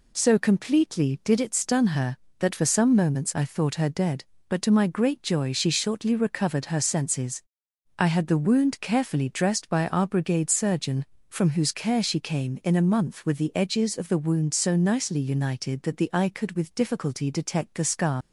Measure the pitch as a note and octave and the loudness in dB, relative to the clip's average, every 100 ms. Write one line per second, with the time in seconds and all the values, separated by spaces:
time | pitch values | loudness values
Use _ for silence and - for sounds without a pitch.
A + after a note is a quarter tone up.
0 | _ - B3 A3 - G3 - D4+ D#4 - | _ 0 4 4 4 2 4 2 2 0
1 | C#3 C3+ - A3 A#3+ - - B3 A3+ C#3+ | 0 0 2 2 2 -4 0 2 2 2
2 | B2+ C3 - _ F3+ - D#3 - A#3+ A#3 | -2 -4 -14 _ -4 0 0 4 4 4
3 | E3 C3+ D3 D3+ C#3+ - D3+ - D#3 D3+ | 4 0 -2 -2 -4 0 -2 0 -2 0
4 | F#3 C3+ - - _ F3+ A3+ G#3+ G3+ F#3 | -2 -2 -8 -20 _ -2 2 4 2 0
5 | B3 C#4+ - E3 C3 C3 F3 - G#3+ A3 | 0 -2 -2 -2 0 0 0 0 -2 -4
6 | G#3+ A3+ A3+ - F#3+ D3 - D#3+ - E3 | -2 0 -2 0 -2 -2 -2 -2 -2 -2
7 | C#3 - B2+ - _ _ _ _ _ - | -2 -4 -6 -8 _ _ _ _ _ -2
8 | F3+ E3+ D#3 D#3 D3+ B3+ C#4 - - A#3+ | 0 2 2 0 4 4 2 -2 -2 -2
9 | B3+ D3 C3+ - F#3 G#3+ - E3 E3 F3 | 0 -2 -2 0 0 -2 -2 -2 0 0
10 | G3 G3 E3 E3 D#3 - G#3 F3+ - C3+ | 0 0 0 -2 0 0 0 0 -2 -4
11 | C#3+ - _ - F3+ D#3 D3+ - G#3+ A#3+ | -4 -14 _ 0 2 2 -2 -2 -2 0
12 | G3+ D#3+ - D3+ C3 - F3 F3 F3 A3 | 0 -4 -4 -4 -4 -4 0 2 4 2
13 | E3 - - D3 D3+ - F#3+ A3 A3 - | 0 -4 -4 -2 -2 -2 -2 0 -2 -4
14 | F3 E3+ D#3 E3 D#3 - F#3 F3 F3+ A#3+ | -2 0 0 0 0 0 0 2 2 2
15 | - D#3 C3+ C#3 C3+ B2+ - C3+ - D#3 | -2 -4 -2 -2 -2 -4 -6 -4 -6 -2
16 | E3 F3+ F#3+ - G#3+ F3 D#3+ - A#3+ - | -2 0 -2 -2 -6 -4 -6 -4 -2 -2
17 | D3+ C3 C#3+ C#3 D#3+ E3+ - - D#3 - | -4 -4 -4 -4 -4 -4 -4 -4 -4 -2
18 | D#3+ C3 - | -2 -2 -6